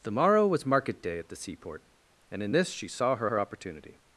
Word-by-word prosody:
The 110 Hz, -, -7 dB
morrow 205 Hz, -, +5 dB
was 155 Hz, -6 st, 0 dB
market 135 Hz, -1 st, 0 dB
day 85 Hz, -, -5 dB
at 85 Hz, -, -14 dB
the -, -, -14 dB
seaport, -, -, -12 dB, 0.5 s
and 100 Hz, -, -8 dB
in 105 Hz, +7 st, -3 dB
this 175 Hz, +2 st, +3 dB
she 180 Hz, -, -8 dB
saw 125 Hz, 0 st, 0 dB
her 110 Hz, -3 st, -1 dB
her 105 Hz, 0 st, 0 dB
opportunity. 95 Hz, -5 st, -8 dB
125 Hz, 230 wpm, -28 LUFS, 105-170 Hz, 0.5 s, morrow